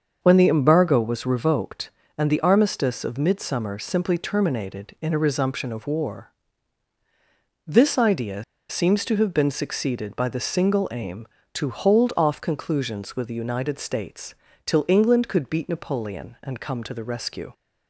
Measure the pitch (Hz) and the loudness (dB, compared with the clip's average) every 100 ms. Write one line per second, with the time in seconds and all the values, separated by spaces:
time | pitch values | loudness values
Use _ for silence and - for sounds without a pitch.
0 | _ _ 180 185 180 156 135 165 175 131 | _ _ 6 6 6 6 6 6 6 2
1 | 110 120 127 127 156 139 - - - _ | 2 -4 -2 0 0 0 -4 -12 -16 _
2 | _ - 151 147 175 202 208 - 131 - | _ -4 0 2 4 4 2 0 -4 -2
3 | 120 120 151 196 - 131 107 101 - 180 | -6 -2 0 -2 -4 -4 -4 -6 -4 -2
4 | 175 175 - 208 190 123 98 98 101 - | 0 -2 0 0 0 0 -4 -8 -12 -8
5 | 160 156 151 135 131 131 127 110 - 156 | -4 0 0 0 -2 -2 -6 -6 -4 -4
6 | 135 101 - _ _ _ _ _ _ _ | -4 -6 -16 _ _ _ _ _ _ _
7 | _ _ _ _ _ _ - 170 294 - | _ _ _ _ _ _ 4 4 6 4
8 | 226 160 110 98 113 _ _ - 175 202 | 2 2 -2 -6 -10 _ _ 0 2 2
9 | - 208 214 165 143 - 139 - 139 120 | 0 0 2 2 0 0 -6 -4 -4 -4
10 | 104 - 123 - - - 190 196 196 120 | -6 -4 -2 -2 -4 0 2 2 -2 -6
11 | 98 95 - _ _ - 143 - 196 220 | -6 -10 -14 _ _ -6 -6 0 4 4
12 | 240 - 151 147 - 147 - 147 120 104 | 4 2 2 0 -4 -4 -2 -2 -2 -6
13 | 101 - 120 117 117 120 131 135 - 117 | -6 -8 -6 -6 -4 -4 -4 -6 -4 -6
14 | 95 - - - _ _ - 156 - 190 | -6 -12 -18 -20 _ _ 0 0 4 4
15 | 220 240 233 175 131 160 147 170 - 131 | 6 4 2 -2 -2 -4 -4 -8 -4 -4
16 | 107 92 110 117 139 127 - 123 113 120 | -4 -8 -12 -12 -10 -8 -6 -6 -6 -8
17 | 113 120 - - 82 - _ _ | -6 -6 -8 -8 -12 -14 _ _